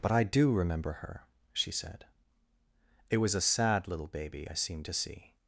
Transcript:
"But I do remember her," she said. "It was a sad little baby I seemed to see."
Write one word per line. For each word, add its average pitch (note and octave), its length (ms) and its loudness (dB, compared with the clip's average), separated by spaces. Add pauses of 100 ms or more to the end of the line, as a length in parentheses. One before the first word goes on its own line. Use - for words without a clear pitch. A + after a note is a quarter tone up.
"But G2+ 100 0
I A#2 120 6
do C3+ 280 4
remember E2 420 0
her," - 320 -12 (280)
she - 180 -2
said. - 340 -8 (1040)
"It A2+ 80 2
was G#2+ 180 2
a F#2 60 2
sad G#2+ 460 2
little D#2+ 200 -6
baby D2+ 420 -8
I - 60 -12
seemed D#2 320 -6
to - 80 -8
see." - 420 -6 (120)